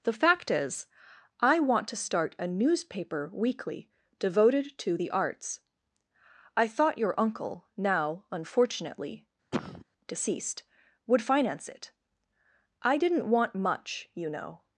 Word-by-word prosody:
The 230 - +1
fact 345 +9 +5
is, - - -1 0.5
I 285 +7 +7
want 255 -8 +3
to 240 - -7
start 175 -6 -1
a 175 - -3
newspaper 185 - -1
weekly 245 +4 -3 0.3
devoted 245 +9 +4
to 170 - -1
the 175 0 -3
arts. - - -2 0.9
I 225 +1 +5
thought 305 +8 +2
your 220 -5 0
uncle 220 -5 -2
now, 185 -4 0
unfortunately, 230 +8 -2 0.8
deceased - - -3 0.4
would 250 +1 +5
finance 270 - +1
it. - - -14 0.9
I 255 +4 +4
didn't 330 -9 +2
want 235 -3 +3
much, 190 -1 -3
you 165 -3 -6
know." 150 - -10
230 Hz, 120 wpm, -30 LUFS, 185-270 Hz, 0.9 s, I